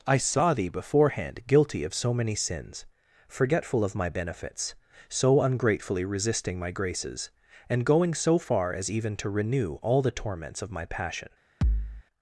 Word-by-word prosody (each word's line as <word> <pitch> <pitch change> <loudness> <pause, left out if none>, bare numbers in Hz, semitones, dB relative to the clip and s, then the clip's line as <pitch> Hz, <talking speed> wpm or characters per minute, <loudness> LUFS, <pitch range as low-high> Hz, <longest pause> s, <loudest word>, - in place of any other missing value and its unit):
I 135 +1 +6
saw 165 +5 +4
thee 95 -4 -2
beforehand 145 - +1
guilty 145 +3 +4
of - - -6
so 120 - 0
many 120 -3 -1
sins, 105 - -4 0.4
forgetful 130 -4 +1
of 100 - -2
My 90 -1 -2
benefits, 85 -2 -6 0.4
so 135 +3 +5
ungratefully 120 -8 +1
resisting 100 -1 -1
My 90 0 -5
graces, 90 -2 -4 0.4
and 120 0 +1
going 160 +3 +4
so 165 +3 +4
far 90 - 0
as 95 +1 -3
even 110 -1 -3
to 105 - -4
renew 110 +6 -1
all 125 +5 +4
the 130 - +2
torments 100 -8 -8
of - - -9
My - - -7
passion! - - -6
115 Hz, 155 wpm, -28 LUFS, 95-135 Hz, 0.4 s, I